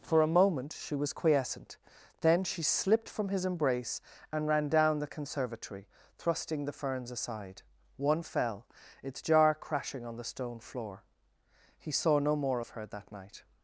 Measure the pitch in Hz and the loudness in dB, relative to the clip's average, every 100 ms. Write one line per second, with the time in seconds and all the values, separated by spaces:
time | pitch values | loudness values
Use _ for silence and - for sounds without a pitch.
0 | - 160 156 170 196 151 135 - - 143 | 4 4 6 6 4 2 -6 -10 -6 -2
1 | 143 - 165 143 127 - - - _ - | -2 2 4 4 2 -8 -12 -20 _ -20
2 | - _ 160 175 185 - 151 - - 220 | -20 _ 4 4 2 -2 -2 0 2 2
3 | - - 202 190 180 180 143 127 123 - | 2 -6 -2 -2 -2 0 2 2 -2 -10
4 | - - - 156 151 151 147 156 156 151 | -12 -20 -6 -4 0 0 4 4 4 2
5 | 147 - 143 143 123 113 - 101 101 _ | -4 -6 -6 -4 -4 -6 -10 -12 -12 _
6 | _ _ 170 156 - 151 143 - 139 131 | _ _ -2 -2 -4 -4 -4 -4 -4 -4
7 | 120 123 - 110 98 95 _ _ _ - | -6 -8 -6 -6 -8 -14 _ _ _ -4
8 | 143 156 165 151 123 104 - - - - | 0 0 0 0 0 -2 -12 -20 -20 -10
9 | 139 - - 156 156 151 - 147 - 127 | -10 -8 4 6 6 4 -4 -4 -4 -8
10 | 117 117 117 - 123 117 - 127 107 95 | -8 -8 -10 -6 -6 -8 -8 -6 -6 -10
11 | _ _ _ _ _ _ _ _ - - | _ _ _ _ _ _ _ _ -6 0
12 | 170 147 147 151 139 123 117 117 107 104 | 2 4 2 0 0 -2 -4 -8 -8 -10
13 | - 104 95 - _ _ | -12 -14 -14 -18 _ _